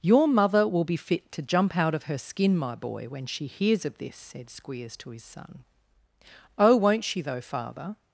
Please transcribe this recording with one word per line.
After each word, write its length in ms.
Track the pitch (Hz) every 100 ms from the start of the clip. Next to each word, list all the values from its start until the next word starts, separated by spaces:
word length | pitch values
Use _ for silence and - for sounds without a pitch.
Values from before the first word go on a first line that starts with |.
'Your 240 | 170 247 311
mother 400 | 240 202 208 214
will 180 | 175
be 120 | 160 165
fit 340 | - 170 _
to 120 | -
jump 340 | 139 175 196 175
out 160 | 160
of 120 | 156
her 140 | - 139
skin, 400 | - - 196 180
my 160 | 131
boy, 360 | 113 120 110 113
when 160 | 135
she 220 | 131 - 143
hears 360 | - 208 220
of 140 | 147 -
this,' 180 | -
said 340 | - - 131 123
Squeers 460 | - - 127 117 -
to 120 | 131
his 140 | 113
son. 420 | - - - 139 - _ _ _ _ _ - - _ -
'Oh, 180 | 208
won't 280 | 247 202 220
she 180 | - 190
though, 200 | 143 127
father? 560 | - 131 117 120 160 220 _